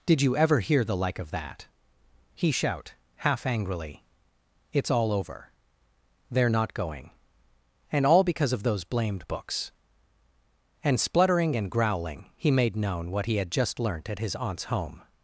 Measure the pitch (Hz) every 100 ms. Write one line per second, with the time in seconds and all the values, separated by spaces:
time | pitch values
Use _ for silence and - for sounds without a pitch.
0 | - 156 135 123 156 139 95 143 110 92
1 | 92 - 82 87 73 - - _ _ _
2 | _ - _ - 170 - 135 80 - -
3 | _ _ 151 127 - 113 95 87 78 -
4 | _ _ _ _ _ _ _ 147 - 127
5 | 113 101 92 58 - _ _ _ _ _
6 | _ _ _ 120 120 113 110 - 85 71
7 | 67 _ _ _ _ _ _ _ _ 147
8 | 139 175 180 - 139 117 113 104 - 120
9 | 110 95 - 80 - - - _ _ _
10 | _ _ _ _ _ _ _ _ 151 127
11 | - 165 185 175 165 123 98 117 110 92
12 | 85 73 - _ 156 131 120 101 101 87
13 | 85 98 104 107 90 135 120 - 113 82
14 | - 98 107 - 120 90 - 113 78 71
15 | - _